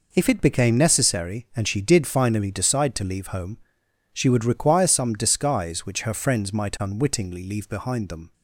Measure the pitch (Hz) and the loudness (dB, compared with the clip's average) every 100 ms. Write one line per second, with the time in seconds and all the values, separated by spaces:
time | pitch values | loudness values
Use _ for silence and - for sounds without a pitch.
0 | _ - - 226 - - 120 117 160 - | _ 2 2 2 2 4 4 6 4 4
1 | 123 92 85 110 - - 104 104 101 175 | 2 0 -4 -8 -8 -6 -2 -2 4 4
2 | 131 135 123 110 101 98 - 135 147 - | 4 2 2 2 -2 -2 0 0 0 -2
3 | 98 95 92 95 90 110 _ _ _ _ | -6 -6 -6 -8 -8 -12 _ _ _ _
4 | _ - 135 123 113 117 151 170 185 - | _ -2 2 2 2 0 2 4 4 2
5 | 123 107 113 - 143 127 85 85 - 95 | 0 -2 -2 0 0 -2 -4 -8 -8 -6
6 | 113 101 143 120 95 107 101 - 98 101 | -6 -4 0 0 -2 -4 -4 -4 -6 -2
7 | 143 - 92 90 92 104 - 104 127 123 | -2 -2 -6 -8 -6 -8 -6 -8 -4 -4
8 | 92 82 82 _ | -6 -10 -14 _